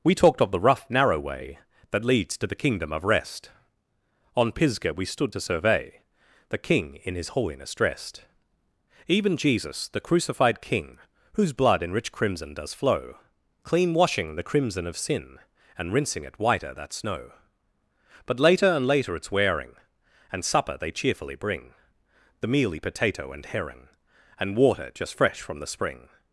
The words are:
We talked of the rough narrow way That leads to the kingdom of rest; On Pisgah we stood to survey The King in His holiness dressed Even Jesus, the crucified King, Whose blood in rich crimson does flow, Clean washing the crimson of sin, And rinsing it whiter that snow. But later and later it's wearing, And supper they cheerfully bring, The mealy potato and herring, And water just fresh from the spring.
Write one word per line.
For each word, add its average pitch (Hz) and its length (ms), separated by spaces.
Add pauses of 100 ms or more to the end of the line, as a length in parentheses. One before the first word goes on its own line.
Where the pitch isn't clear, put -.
We 165 120
talked 160 260
of 101 100
the 95 80
rough 120 300
narrow 120 300
way 69 400 (320)
That 107 140
leads 120 320
to 107 100
the - 80
kingdom 90 360
of 80 120
rest; - 480 (840)
On 117 160
Pisgah 107 440
we 92 100
stood - 260
to 95 100
survey 90 640 (480)
The 110 80
King 78 440
in 90 140
His 85 120
holiness 73 460
dressed - 500 (840)
Even 196 280
Jesus, 107 520
the 104 100
crucified 131 600
King, 73 380 (340)
Whose 185 200
blood 110 300
in 87 80
rich 107 220
crimson 80 420
does 73 180
flow, 71 420 (500)
Clean 175 280
washing 101 440
the 90 60
crimson 98 440
of 87 100
sin, 67 420 (380)
And 87 160
rinsing 131 300
it 67 160
whiter 101 360
that 73 180
snow. - 380 (960)
But 123 140
later 180 320
and 135 160
later 131 300
it's - 160
wearing, 87 380 (600)
And 95 140
supper 76 340
they 80 140
cheerfully 76 420
bring, 71 380 (680)
The 117 80
mealy 113 320
potato 85 540
and 71 120
herring, 65 440 (500)
And 98 180
water 104 380
just - 200
fresh - 260
from 73 180
the 73 80
spring. 65 400 (260)